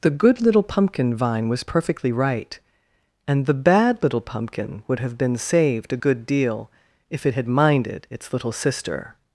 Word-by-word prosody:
The 165 - +4
good 230 - +4
little 225 -3 +5
pumpkin 185 -12 0
vine 115 -1 -1
was 120 +2 -2
perfectly 165 -6 -2
right, 130 -3 -2 0.7
and 140 -1 +1
the 150 - +3
bad 205 - +4
little 120 -7 +1
pumpkin 110 -1 -8
would 130 -2 -1
have 120 -2 -6
been 125 -2 0
saved 135 -3 +1
a 130 - -2
good 125 -3 -1
deal 120 -6 -1 0.4
if - - -8
it 140 - +2
had 130 -3 -4
minded 135 -3 +2
its 120 0 -14
little 120 -2 -3
sister. - - -4
130 Hz, 175 wpm, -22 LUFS, 120-155 Hz, 0.7 s, little